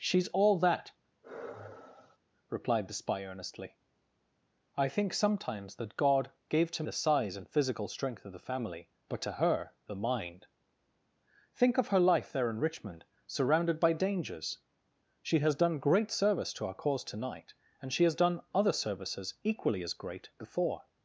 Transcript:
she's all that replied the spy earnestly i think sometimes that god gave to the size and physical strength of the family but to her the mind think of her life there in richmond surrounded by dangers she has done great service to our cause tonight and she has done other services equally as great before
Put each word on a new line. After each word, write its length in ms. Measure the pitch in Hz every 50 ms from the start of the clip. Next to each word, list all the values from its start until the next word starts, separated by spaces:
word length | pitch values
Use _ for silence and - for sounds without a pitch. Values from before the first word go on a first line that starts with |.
| -
she's 240 | - - 185 175 -
all 280 | - 190 202 214 202
that 360 | 170 175 180 165 - - - _ _ _ _ _ _ _ - - - - - - 104 104 - - - - - - - - _ _ _ _ _ _ _ _ _
replied 360 | - 104 - - 117 113 98
the 80 | 92 98
spy 300 | - - - 104 98 98
earnestly 540 | 95 92 95 - - - - 95 92 _ _ _ _ _ _ _ _ _ _ _ _ _ _ _ _ _ _ _ _ _
i 120 | - 139 135
think 240 | - 208 208 190
sometimes 640 | - - - 208 214 196 - - 113 101 101 98 -
that 220 | - 117 104 -
god 340 | - 147 139 139 135 127 - _ _ _ _
gave 200 | - 156 170 160
to 120 | - -
the 100 | 156 -
size 440 | - - - 156 151 139 117 98 92
and 120 | 101 95 -
physical 400 | - 151 135 131 113 - 104 -
strength 380 | - - - 131 120 - -
of 60 | 101
the 140 | 95 92 _
family 440 | - 127 131 120 98 85 85 90 _ _ _ _ _
but 140 | 131 -
to 100 | - 104
her 400 | 95 - 151 175 143 87 85 - _ _ _
the 100 | - 104
mind 480 | 95 107 120 127 113 90 87 85 92 - _ _ _ _ _ _ _ _ _ _ _ _ _ _ _ _ _ _ _ _ _ _
think 240 | - 247 254 240 -
of 100 | 220 -
her 120 | 202 185
life 320 | 175 185 175 143 110 -
there 180 | - 139 123 117
in 80 | 110 110
richmond 480 | 139 160 - - - 101 85 82 - _ _ _ _
surrounded 540 | - - - 135 127 151 165 175 165 160 160
by 140 | 170 165 247
dangers 640 | 247 - 196 202 185 135 - 90 80 - - - _ _ _ _ _ _ _ _ _ _ _ _ _
she 160 | _ - 170 151
has 160 | 147 156 143
done 240 | - 170 170 165 143
great 320 | - 143 160 208 220 -
service 420 | - - 196 208 202 135 95 -
to 140 | - - 110
our 80 | 95 95
cause 280 | - - 151 139 127
tonight 520 | - - - 107 123 127 90 82 - - - _ _ _ _ _
and 100 | - 131
she 140 | - - 175
has 100 | 170 151
done 280 | - 175 175 175 170 _ _ -
other 180 | 185 208 208
services 600 | - - - 110 101 87 95 - - 101 95 - - _
equally 400 | _ 113 110 - - 139 107 92
as 120 | 87 85 -
great 340 | _ - 92 90 90 - - _
before 460 | _ 113 - - 180 180 151 95 - - _ _ _